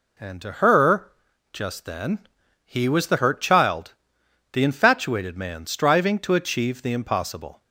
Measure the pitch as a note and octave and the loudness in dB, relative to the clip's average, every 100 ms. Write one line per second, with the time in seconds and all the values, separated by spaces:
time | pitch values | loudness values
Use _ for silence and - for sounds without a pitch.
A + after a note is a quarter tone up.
0 | _ _ G2+ F2+ G#2+ - G#3 F#3+ C#3+ G3+ | _ _ -14 -10 -12 0 4 6 4 2
1 | - _ _ _ _ - G2 - - E2 | -4 _ _ _ _ -8 -8 -8 -12 -8
2 | A#2 G#3 _ _ _ _ _ B2 B2 D#3+ | -6 -6 _ _ _ _ _ -2 0 0
3 | - D#3 B2+ C#3+ - F#3 A#2+ E2 - _ | 0 0 0 0 2 4 4 -2 -10 _
4 | _ _ _ _ _ B2+ C#3 C#3 A3+ B3+ | _ _ _ _ _ 0 0 4 4 4
5 | - A2 F#2 F2 F#2 E2 E2 - D3 E3 | -2 -4 -4 -6 -8 -8 -10 0 2 4
6 | F#3+ G#3 - F3+ F3 - A#2+ B2+ B2 A#2+ | 2 -2 0 -2 0 -2 -2 -4 -4 -6
7 | A2+ F#2+ F2+ - E2 - _ | -2 -4 -4 -10 -14 -18 _